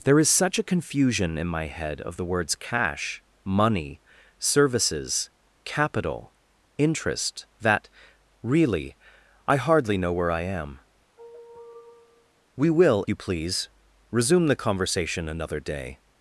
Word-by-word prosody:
There 140 +3 +6
is 155 -3 +6
such 190 +3 +5
a 225 - 0
confusion 130 - 0
in 80 - -4
my 80 -2 -4
head 75 0 -8
of 85 - -10
the 90 - -5
words 90 -3 -1
cash, - - -3 0.2
money, 95 -6 0 0.4
services, 115 - +2 0.3
capital, 150 0 -3 0.4
interest, 150 +1 -1
that, - - +2 0.5
really, 140 - +1 0.5
I 140 +1 +4
hardly 135 -8 +3
know 90 -1 -1
where 85 -1 0
I 85 0 -2
am. 80 -7 -7 1.8
We 150 +5 +3
will, 165 - +5
you 105 - -1
please, 90 -1 -3 0.4
resume 160 +10 +4
the 130 -4 +1
conversation 95 -4 -1
another 75 -1 -6
day. 65 -2 -9
95 Hz, 120 wpm, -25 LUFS, -, 1.8 s, There